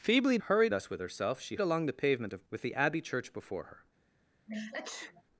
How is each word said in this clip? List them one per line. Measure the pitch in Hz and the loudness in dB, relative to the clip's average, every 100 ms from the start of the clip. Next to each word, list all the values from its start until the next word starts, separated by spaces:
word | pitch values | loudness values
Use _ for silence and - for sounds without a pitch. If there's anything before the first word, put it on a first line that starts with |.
Feebly | - 254 262 240 | 6 4 6 2
hurried | - 208 226 | 4 4 6
thus | 98 - | 4 -2
with | 87 | -6
herself, | 90 - 101 135 | -6 -2 -2 -2
she | - 110 | -6 -2
along | 190 165 156 | 0 2 0
the | |
pavement | - 143 131 107 | 0 2 2 -2
of | 98 _ | -8 _
With | 110 | -6
the | 123 | -4
Abbey | 127 147 160 | 0 0 0
church | - 127 - | -4 -4 -4
before | 104 - 90 | -14 -8 -8
her. | - - _ _ _ _ _ _ - 214 214 302 320 - - 170 _ | -8 -18 _ _ _ _ _ _ -10 -10 -8 -10 -10 -12 -14 -18 _